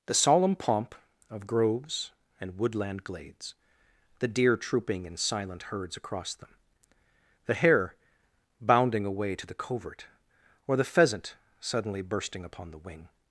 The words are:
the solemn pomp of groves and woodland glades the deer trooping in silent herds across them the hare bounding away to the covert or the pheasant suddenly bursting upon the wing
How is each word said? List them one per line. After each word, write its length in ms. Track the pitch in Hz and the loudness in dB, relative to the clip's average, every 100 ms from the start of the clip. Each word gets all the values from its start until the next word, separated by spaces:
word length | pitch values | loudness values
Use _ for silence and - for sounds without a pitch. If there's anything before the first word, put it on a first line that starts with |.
| - | 0
the 60 | |
solemn 420 | 120 - 165 190 | 2 6 6 4
pomp 400 | 190 - 107 120 - _ _ _ | 0 0 0 -2 -14 _ _ _
of 160 | 110 101 | -14 -2
groves 640 | 113 113 117 151 - - _ _ _ | 2 2 0 -4 -8 -8 _ _ _
and 180 | 92 92 | -12 -2
woodland 460 | 117 110 98 98 | -2 -2 -4 -6
glades 500 | - 87 73 - - - _ _ _ _ _ _ | -8 -12 -12 -16 -16 -16 _ _ _ _ _ _
the 80 | 123 | -2
deer 300 | 110 123 113 | 4 4 4
trooping 480 | - 123 110 92 | 2 0 0 -6
in 100 | 87 | -6
silent 480 | 87 - 107 98 87 | -4 -2 -2 -6 -10
herds 320 | - 101 90 | -8 -6 -6
across 380 | - - 95 85 | -10 -8 -8 -8
them 160 | - - _ _ _ _ _ _ _ _ _ | -12 -16 _ _ _ _ _ _ _ _ _
the 80 | - | -4
hare 420 | 117 165 135 92 _ _ _ _ _ _ _ | 2 4 4 2 _ _ _ _ _ _ _
bounding 460 | 113 120 127 110 | 4 6 6 0
away 300 | 101 98 104 | -2 -2 -4
to 100 | 92 | -4
the 80 | - | -8
covert 540 | - - 123 92 - - _ _ _ _ _ - | -10 -6 -6 -6 -14 -20 _ _ _ _ _ 0
or 80 | |
the 80 | 131 | 0
pheasant 520 | 131 - 170 101 - - _ _ | 4 6 6 6 -8 -18 _ _
suddenly 420 | - 120 107 98 | -4 -2 -2 -6
bursting 420 | 92 101 - 95 | -2 -4 -4 -10
upon 280 | 87 - 87 | -12 -12 -14
the 60 | 80 | -14
wing 320 | 87 80 85 _ _ | -14 -16 -18 _ _